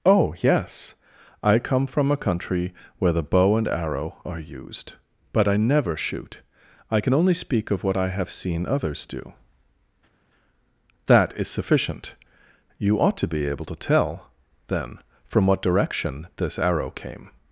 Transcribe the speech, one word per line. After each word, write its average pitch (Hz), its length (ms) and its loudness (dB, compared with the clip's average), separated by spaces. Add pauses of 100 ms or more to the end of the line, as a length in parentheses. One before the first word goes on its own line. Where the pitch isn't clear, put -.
"Oh, 170 340 4
yes. - 560 0 (480)
I 107 160 4
come 131 280 0
from 139 240 0
a 139 60 2
country 90 560 -2 (240)
where 87 160 2
the 82 100 2
bow 92 320 4
and 113 120 0
arrow 80 580 -4
are 87 140 -6
used. 76 540 -12 (400)
But 104 140 4
I 101 100 2
never 113 380 2
shoot. - 460 -8 (480)
I 107 120 2
can 120 120 2
only 175 200 4
speak - 380 -2
of 95 120 0
what 95 140 0
I 92 120 0
have 92 200 -2
seen 87 360 -2
others 85 400 -4
do." - 300 -10 (1700)
"That 104 300 6
is 98 120 -2
sufficient. - 680 -2 (640)
You 104 220 2
ought 190 160 2
to - 100 -2
be 76 200 -2
able 71 180 -4
to 87 100 -8
tell, 87 560 -2 (380)
then, 76 300 -4 (260)
from 98 220 2
what 95 160 2
direction 82 760 -2
this 82 200 -4
arrow 80 340 -2
came." - 400 -14 (200)